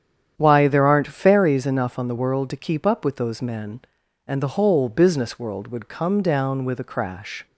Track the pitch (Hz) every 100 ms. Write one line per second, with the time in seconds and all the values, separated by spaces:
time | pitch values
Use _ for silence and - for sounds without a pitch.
0 | _ _ _ _ 151 147 143 139 139 147
1 | - - 190 202 175 135 131 135 123 -
2 | 123 120 127 135 135 139 - 156 202 226
3 | 143 - 117 113 123 113 107 113 _ _
4 | _ _ - 139 139 196 208 165 127 110
5 | 180 151 117 - 117 98 113 117 - -
6 | 170 202 180 143 135 135 127 127 127 -
7 | 98 92 101 - -